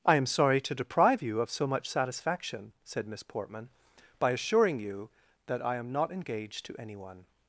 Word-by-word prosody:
"I 170 - +9
am 140 -3 +3
sorry 135 +1 +5
to 145 +2 -4
deprive 170 - +5
you 115 -1 -1
of 120 - -3
so 145 - -1
much 135 0 -2
satisfaction," 135 +8 -3
said - - -6
Miss - - -10
Portman, 110 +3 -9 0.5
"by 125 - +4
assuring 180 - +3
you, 100 0 -9 0.4
that 125 -1 -3
I 120 +1 0
am 120 0 -7
not 155 +4 0
engaged 110 - -7
to - - -11
any 110 -2 -12
one." 95 -2 -16
125 Hz, 195 wpm, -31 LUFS, 110-150 Hz, 0.5 s, I